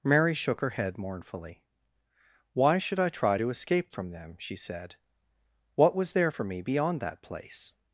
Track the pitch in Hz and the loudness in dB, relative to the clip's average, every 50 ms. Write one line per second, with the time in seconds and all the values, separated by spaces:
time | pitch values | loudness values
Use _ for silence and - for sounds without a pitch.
0 | - 139 143 151 160 170 160 - - - 120 - 143 127 - - 104 95 92 - | 4 6 6 6 6 4 0 0 -2 -2 -2 0 -2 -4 -2 -2 -4 -2 -4 -6
1 | 98 95 95 90 - - - 87 82 82 87 _ _ _ _ _ _ _ _ _ | -8 -6 -8 -10 -10 -10 -12 -10 -10 -12 -14 _ _ _ _ _ _ _ _ _
2 | _ _ _ _ _ _ _ _ _ _ _ 127 131 147 165 185 - - 190 180 | _ _ _ _ _ _ _ _ _ _ _ 4 6 6 6 4 0 -2 0 0
3 | 185 175 - - - 104 101 98 113 123 120 - - - 175 175 175 _ - - | 0 -2 0 2 2 2 2 2 0 -2 -2 -4 0 0 0 0 0 _ -10 -10
4 | 92 90 87 85 82 82 82 85 - - 95 90 - - 90 87 90 87 - _ | -8 -8 -10 -12 -14 -14 -14 -14 -10 -10 -6 -6 -6 -6 -6 -8 -10 -12 -16 _
5 | _ _ _ _ _ _ _ _ _ _ _ _ _ _ _ - 147 175 - 190 | _ _ _ _ _ _ _ _ _ _ _ _ _ _ _ 6 6 6 6 2
6 | 190 180 - 185 175 160 - - 113 98 92 90 92 120 131 143 147 170 175 139 | -2 0 2 2 2 2 0 -2 -6 -4 -4 -6 -4 -2 0 0 0 0 -2 -2
7 | 101 85 78 _ - - 90 82 - - - - - - _ _ _ _ | -4 -6 -8 _ -14 -12 -12 -12 -10 -10 -8 -8 -8 -8 _ _ _ _